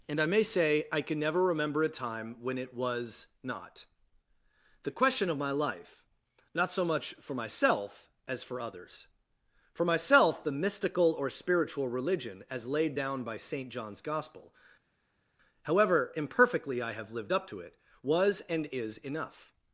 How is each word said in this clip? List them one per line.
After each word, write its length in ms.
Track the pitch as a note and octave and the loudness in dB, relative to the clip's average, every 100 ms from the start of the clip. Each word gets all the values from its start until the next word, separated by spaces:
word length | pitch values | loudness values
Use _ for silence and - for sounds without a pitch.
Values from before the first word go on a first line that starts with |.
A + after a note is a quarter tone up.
| - | -4
And 120 | D3+ | 0
I 60 | |
may 180 | D#3 G#3 | 2 4
say 440 | G#3 F#3 D#3 D3+ - | 4 4 4 2 2
I 100 | D#3 | -4
can 180 | D3 D#3 | -2 -2
never 240 | D3+ E3 | 0 2
remember 400 | F#3 D#3 D3+ D3 | 2 2 0 0
a 60 | D#3 | 0
time 460 | D#3 B2 A2+ A2+ A#2 | -2 -6 -6 -8 -6
when 180 | A#2+ B2+ | -6 -4
it 160 | B2+ | -6
was 540 | A#2+ B2 A#2+ A#2+ G2+ - _ | -4 -2 -2 -4 -8 -10 _
not 420 | B2+ G#2 F2+ - - _ _ _ _ _ _ _ _ _ | -8 -8 -10 -18 -20 _ _ _ _ _ _ _ _ _
the 80 | - | -8
question 380 | - C4 - F#3 | 0 2 4 0
of 80 | C#3+ | 0
my 140 | C#3+ | -2
life. 540 | C#3 D3 F#2 - - _ _ _ _ _ | 0 -2 -4 -14 -20 _ _ _ _ _
Not 180 | E3 F3 | -2 0
so 120 | - | 0
much 300 | F3 D3+ - | 2 0 -2
for 200 | - - | -6 -8
myself 760 | C3 A2+ - C4+ C3+ G2+ - - _ - | -6 0 2 4 2 -2 -12 -18 _ -8
as 160 | B2+ | -8
for 160 | - B2 | -6 -8
others. 480 | A#2 F#2 F2+ - - _ _ _ _ _ _ | -8 -10 -14 -16 -16 _ _ _ _ _ _
For 120 | - | -2
myself 580 | F3 E3 - C#4 F#3 - | 2 4 8 8 6 2
the 80 | D3+ | -4
mystical 640 | C#3 F#3+ - F#3 F3+ E3 | -2 -2 0 0 4 4
or 160 | D3 C3+ | 4 0
spiritual 580 | - - F3+ D#3 - C3 | 0 2 2 2 -2 -2
religion 560 | B2 C#3 F#3 A#2+ F#2+ - | 0 0 -2 -2 -10 -10
as 180 | B2+ A#2 | -8 -4
laid 300 | C#3+ D#3+ | 0 0
down 280 | C#3 C3+ C3+ | 0 -4 -4
by 140 | A#2 G#2+ | -6 -4
Saint 320 | - C#3+ B2+ | -4 -4 -6
John's 320 | B2 A2 G2+ | -8 -8 -8
Gospel, 540 | D3+ D#3 C#3+ F#2 - _ - _ _ _ _ _ _ _ _ _ | -6 -4 -6 -10 -20 _ -20 _ _ _ _ _ _ _ _ _
however 480 | - F3 G#3 E3 B2 | 0 2 4 4 2
imperfectly 680 | D#3+ D3 - A#3+ E3 C#3+ B2 | -4 -4 4 4 4 -2 -4
I 80 | A#2 | -4
have 220 | A2 A2 | -6 -8
lived 200 | A2+ G2+ | -8 -2
up 160 | F#3 - | -2 -2
to 120 | G2 | -12
it, 160 | E2 _ _ _ | -12 _ _ _
was 400 | C3 E3 G3+ G3+ | 0 2 4 2
and 240 | - E3 D3 | -2 -4 -4
is 320 | C3 A2 G#2 | -6 -6 -6
enough. 560 | C#3 D#3 B2+ - - _ _ | -8 -8 -8 -12 -20 _ _